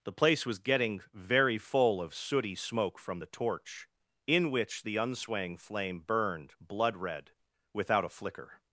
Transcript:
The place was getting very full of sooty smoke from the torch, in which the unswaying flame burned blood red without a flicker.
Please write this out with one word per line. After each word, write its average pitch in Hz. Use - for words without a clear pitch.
The 104
place 156
was 113
getting 113
very 113
full 113
of 82
sooty 110
smoke 104
from 90
the 82
torch, -
in 165
which 123
the 107
unswaying 107
flame 95
burned 92
blood 104
red 85
without 101
a 80
flicker. -